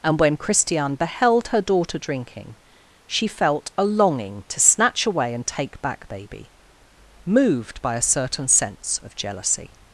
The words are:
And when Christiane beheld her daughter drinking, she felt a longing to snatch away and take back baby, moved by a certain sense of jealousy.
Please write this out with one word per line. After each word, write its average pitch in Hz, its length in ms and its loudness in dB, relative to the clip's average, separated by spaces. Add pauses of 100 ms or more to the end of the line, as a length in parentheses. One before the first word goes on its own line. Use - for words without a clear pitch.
And 156 160 2
when 151 180 4
Christiane 147 580 0
beheld 233 540 2
her 220 120 2
daughter 180 380 0
drinking, 117 560 -8 (500)
she - 220 -2
felt 147 500 0
a 190 60 2
longing 151 640 2
to - 120 -10
snatch - 460 2
away 143 280 0
and 120 120 -6
take - 360 -6
back - 280 -8
baby, 104 420 -14 (760)
moved 180 560 2
by 120 140 -2
a 117 60 -2
certain 131 460 -2
sense - 560 0
of - 120 -16
jealousy. - 560 -6 (220)